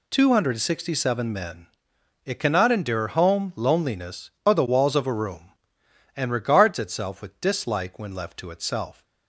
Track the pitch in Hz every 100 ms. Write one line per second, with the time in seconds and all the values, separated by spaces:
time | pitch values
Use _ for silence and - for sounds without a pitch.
0 | _ - 269 233 151 113 - 165 - 156
1 | 131 120 117 101 87 85 85 _ _ _
2 | _ _ - 123 147 160 233 226 127 113
3 | 107 160 180 202 196 139 120 165 151 95
4 | 90 - - _ 202 180 120 127 143 143
5 | 131 110 107 87 87 _ _ _ _ _
6 | _ - 127 120 120 151 214 170 107 -
7 | 95 98 98 _ 190 202 - 104 92 -
8 | 104 92 85 - 90 82 - 120 90 -
9 | _ _